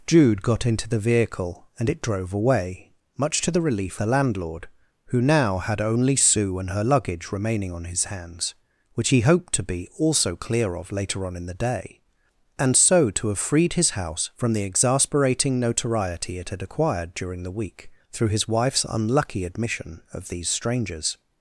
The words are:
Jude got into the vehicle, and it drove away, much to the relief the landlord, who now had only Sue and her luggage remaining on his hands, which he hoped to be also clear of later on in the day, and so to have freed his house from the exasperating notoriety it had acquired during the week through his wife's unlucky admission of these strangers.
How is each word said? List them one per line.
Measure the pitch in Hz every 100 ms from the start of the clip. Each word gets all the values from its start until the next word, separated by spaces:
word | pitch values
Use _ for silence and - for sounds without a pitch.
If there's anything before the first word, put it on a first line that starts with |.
| -
Jude | 165 135 104
got | - 113
into | 120 110 -
the | 117
vehicle, | 107 117 107 - 90 - - -
and | 113
it | 165
drove | - 98 90
away, | 101 117 123 90 90 - _ _ -
much | 151 -
to | -
the | 175
relief | 165 104 95 -
the | 107
landlord, | 135 135 95 82 82 - _ _ _ -
who | 123
now | 131 156 117 92
had | 92 104
only | 107 117 131
Sue | 135 - 107 98 92
and | 92
her | 98
luggage | 110 139 - 85 -
remaining | 98 110 113 95
on | 85
his | 85 87
hands, | - 98 85 85 - - _ _ _
which | - 117
he | 127
hoped | 110 175 -
to | -
be | - 90 90 -
also | 160 151 101
clear | 85 - 117 107
of | 87 92
later | 101 95 98
on | 92 90
in | 87
the |
day, | 87 120 110 - - _ _ _ _ _ -
and | 131 123
so | - 180 127
to | - 110
have | 101
freed | - 147 170
his | - 165
house | - 85 78 -
from | - 123
the | 110
exasperating | 98 92 123 131 - 147 135 123 139 127
notoriety | 120 117 120 113 95 85 - 92
it | 87
had | 92
acquired | 95 - 156 95 85
during | - 90 90
the | 90
week | 98 95 - - - _
through | - 113
his | 104 -
wife's | 113 127 -
unlucky | - 113 107 139 - 104
admission | 87 104 117 - - 82 _
of | 82 90
these | 87 85
strangers. | - 113 123 101 80 - - _ _